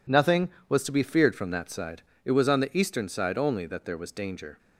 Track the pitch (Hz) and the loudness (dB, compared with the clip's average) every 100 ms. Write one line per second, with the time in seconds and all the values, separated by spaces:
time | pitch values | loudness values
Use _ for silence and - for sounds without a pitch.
0 | - 139 147 175 180 - _ 139 - 139 | 4 4 6 2 0 -6 _ 0 2 -2
1 | 127 165 143 - 92 87 82 - 82 82 | 2 4 4 2 -4 -4 -6 -8 -8 -10
2 | _ _ - 131 131 139 135 180 196 127 | _ _ 0 2 4 2 0 0 -2 -2
3 | 98 - 92 95 147 107 82 87 - 82 | -6 -2 -2 0 -2 -2 -6 -8 -8 -8
4 | 85 - 98 90 76 71 _ | -8 -8 -8 -8 -12 -16 _